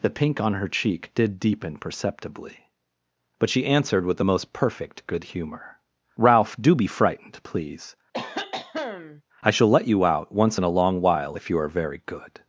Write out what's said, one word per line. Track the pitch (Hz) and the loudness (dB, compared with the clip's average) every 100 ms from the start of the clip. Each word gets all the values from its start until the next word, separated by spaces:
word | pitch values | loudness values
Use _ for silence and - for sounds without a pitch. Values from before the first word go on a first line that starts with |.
The | 104 | -2
pink | - 147 139 | 0 -2 0
on | 107 | -2
her | 101 95 | -2 -2
cheek | - 117 87 - | -2 -2 -2 -4
did | - 110 95 | 0 0 0
deepen | 110 101 85 76 | -2 0 -6 -8
perceptibly, | 85 - 101 - - 73 - - _ _ _ _ _ _ _ _ | -10 -6 -6 -6 -14 -14 -16 -18 _ _ _ _ _ _ _ _
but | 110 | 0
she | 131 | 0
answered | 127 143 - 98 | 2 0 2 0
with | 90 87 | 0 0
the | |
most | 95 92 - | 2 2 -2
perfect | - - - 80 - - | -2 -2 -2 -12 -12 -8
good | 87 80 | -8 -6
humor: | 92 78 - - - _ _ _ - | -8 -8 -10 -18 -20 _ _ _ 4
"Ralph, | 117 117 107 - | 6 6 4 2
do | 123 | 2
be | 175 98 | 4 2
frightened, | - 101 - - - | 2 2 2 -16 -20
please. | - 90 76 76 - _ _ - - - 381 - - 320 269 190 160 147 _ _ | -6 -6 -6 -12 -16 _ _ -12 -8 -10 -10 -12 -10 -8 -8 -10 -14 -20 _ _
I | 107 | 0
shall | - 110 | 4 4
let | 139 143 | 4 4
you | 101 | 2
out | 87 78 80 | 2 0 -2
once | 101 110 107 | 0 2 2
in | |
a | 90 | 0
long | 90 90 92 | 2 2 2
while | 90 80 71 | 2 2 -2
if | 78 - | -10 -4
you | 82 | -2
are | 76 | -2
very | 85 78 71 | -4 -4 -8
good." | - 82 - - | -12 -14 -14 -20